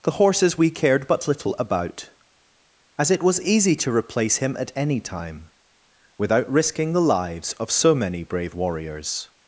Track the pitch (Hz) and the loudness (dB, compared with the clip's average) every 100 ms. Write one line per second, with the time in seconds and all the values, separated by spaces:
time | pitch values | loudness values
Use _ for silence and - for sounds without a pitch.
0 | - - 196 185 180 165 165 160 143 135 | -4 2 2 4 0 2 0 2 2 2
1 | 139 160 - 139 101 - 113 92 87 - | 2 -2 0 -2 -4 -4 -2 -2 -4 -8
2 | - _ _ _ _ _ _ _ _ - | -20 _ _ _ _ _ _ _ _ -4
3 | 147 185 180 180 180 220 190 151 - 117 | 0 4 2 2 2 2 4 2 2 0
4 | - 123 110 - 135 135 127 135 147 131 | 0 -2 0 0 -2 -4 -6 -4 -2 -2
5 | - 90 85 78 80 _ _ _ _ _ | -4 -10 -10 -12 -18 _ _ _ _ _
6 | _ - 104 135 123 139 160 - 160 175 | _ -4 2 2 4 2 2 -2 0 2
7 | 165 95 90 85 - - 113 - 165 147 | 4 2 0 -8 -10 -8 -4 2 4 4
8 | 98 87 82 90 87 87 90 82 80 76 | 0 -4 -4 -4 -4 -4 -4 -4 -8 -8
9 | 76 - - _ | -8 -10 -12 _